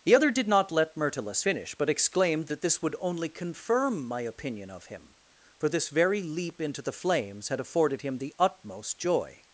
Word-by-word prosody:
"The - - +9
other 305 -12 +9
did 260 -3 +1
not 195 -3 +4
let 160 0 +2
Myrtilus 135 -10 -1
finish, 195 - 0
but 145 0 -1
exclaimed 160 0 +3
that 150 -1 -6
this 175 -3 +3
would 160 -2 -2
only 170 -3 -3
confirm 175 - -1
my 120 0 -5
opinion 115 -4 -8
of 90 -2 -15
him, - - -16 0.4
for 150 - +1
this 165 -1 0
very 180 +7 +3
leap 170 +1 -6
into 150 -3 -4
the - - -4
flames 105 - -2
had 135 -1 -2
afforded 150 0 +1
him 135 -3 -5
the 135 +3 -8
utmost 185 +1 -1
joy. - - -1
160 Hz, 195 wpm, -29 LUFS, 140-185 Hz, 0.4 s, The